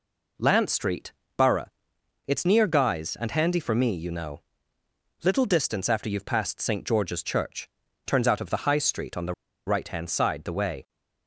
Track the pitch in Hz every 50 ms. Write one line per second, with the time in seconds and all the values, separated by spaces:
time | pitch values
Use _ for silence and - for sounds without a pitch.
0 | _ _ _ _ _ _ _ - 107 135 175 220 214 - - - - 98 90 -
1 | _ - _ _ _ _ _ - 131 131 107 87 64 - _ _ _ _ _ _
2 | _ _ _ _ _ - 139 - - 175 202 226 220 180 156 147 131 117 92 80
3 | 80 - - - 117 107 - 156 156 170 165 175 - - 110 120 131 120 98 82
4 | 82 87 85 85 82 76 73 76 _ _ _ _ _ _ _ _ _ _ _ _
5 | _ _ _ _ - 180 196 277 254 196 180 156 - - - 98 95 - 113 107
6 | - 110 101 98 - - 123 110 101 - - - - - 110 95 - - 117 107
7 | 101 90 90 82 - - - 113 90 - _ - - _ _ _ _ _ _ _
8 | _ - - 131 117 120 107 - 98 85 - - - 143 143 151 - - - -
9 | 78 64 - 90 87 87 90 _ _ _ _ _ _ 98 101 98 - - - 85
10 | 82 - - - 127 104 82 73 80 - 85 92 101 92 78 67 - _ _ _
11 | _ _ _ _ _